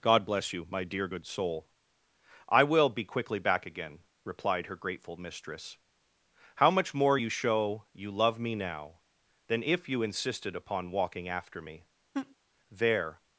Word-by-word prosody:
God 115 Hz, -1 st, +6 dB
bless 100 Hz, -2 st, -1 dB
you, 85 Hz, -3 st, -7 dB
my 95 Hz, -1 st, -3 dB
dear 95 Hz, +1 st, -3 dB
good 90 Hz, -3 st, -9 dB
soul! 80 Hz, -2 st, -4 dB, 0.8 s
I -, -, +10 dB
will 150 Hz, -1 st, +6 dB
be 115 Hz, 0 st, -4 dB
quickly 100 Hz, -, -3 dB
back -, -, +2 dB
again," -, -, -10 dB, 0.2 s
replied -, -, -2 dB
her -, -, -9 dB
grateful 85 Hz, -, -7 dB
mistress." 85 Hz, -2 st, -11 dB, 0.8 s
How -, -, +9 dB
much 190 Hz, 0 st, +2 dB
more 140 Hz, -1 st, +5 dB
you 115 Hz, -4 st, +1 dB
show 110 Hz, -3 st, 0 dB
you 100 Hz, +1 st, -10 dB
love 115 Hz, +3 st, +2 dB
me 115 Hz, -1 st, -3 dB
now, 80 Hz, -5 st, -7 dB, 0.4 s
than 115 Hz, 0 st, 0 dB
if 170 Hz, +4 st, +1 dB
you 130 Hz, -3 st, 0 dB
insisted 105 Hz, -3 st, -3 dB
upon 90 Hz, -1 st, -5 dB
walking 90 Hz, -2 st, -2 dB
after 90 Hz, -1 st, -6 dB
me. 80 Hz, +2 st, -15 dB, 0.9 s
There 105 Hz, -7 st, +1 dB
100 Hz, 155 wpm, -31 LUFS, 90-115 Hz, 0.9 s, I